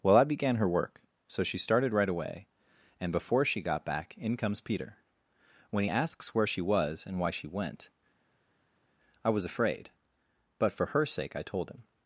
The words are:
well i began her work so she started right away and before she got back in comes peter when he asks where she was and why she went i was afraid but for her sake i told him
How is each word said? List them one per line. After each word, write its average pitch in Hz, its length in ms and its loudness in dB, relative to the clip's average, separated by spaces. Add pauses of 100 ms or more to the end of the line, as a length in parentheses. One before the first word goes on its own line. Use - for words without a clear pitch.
well 98 140 8
i 127 60 10
began 143 320 0
her 107 140 2
work 87 320 0 (260)
so - 160 -2
she - 140 -2
started 120 360 2
right 101 160 4
away 85 380 -6 (520)
and 87 140 -2
before 120 320 2
she - 160 -4
got 78 240 -2
back 76 320 -6
in 117 180 -2
comes 104 240 -4
peter - 380 -6 (720)
when 101 160 0
he 101 60 0
asks 123 460 -2
where 110 120 2
she - 160 -4
was 85 420 0
and 92 160 -6
why 87 100 0
she - 160 -10
went 87 440 -8 (1300)
i 117 60 4
was 104 160 0
afraid 92 460 -2 (680)
but 107 160 2
for - 140 0
her 151 180 0
sake - 300 -6
i - 80 -6
told - 260 -6
him - 140 -18 (220)